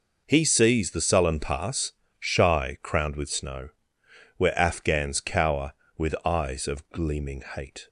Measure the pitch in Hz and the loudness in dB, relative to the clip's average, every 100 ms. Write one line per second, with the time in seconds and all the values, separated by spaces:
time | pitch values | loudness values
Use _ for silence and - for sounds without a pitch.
0 | _ _ _ 151 156 - 113 123 107 - | _ _ _ 4 4 4 6 4 0 -2
1 | - 98 85 80 - 69 98 - - _ | 2 4 4 0 -2 -4 -4 -6 -8 _
2 | _ _ - - 92 78 65 71 - 80 | _ _ -4 2 4 4 -2 -8 -2 0
3 | 76 71 71 - 73 67 65 _ _ _ | 0 -4 -6 -6 -8 -10 -12 _ _ _
4 | _ - - _ 90 - 87 - - 76 | _ -20 -20 _ 0 4 0 0 0 0
5 | 71 69 - 95 80 71 69 _ _ - | -2 -6 -2 0 0 0 -6 _ _ -6
6 | 80 - 82 85 69 65 - 71 _ - | -4 -2 -2 -2 -2 -6 -6 -8 _ -6
7 | 82 76 71 67 - - 69 - - | -4 -4 -6 -10 -10 -12 -12 -16 -20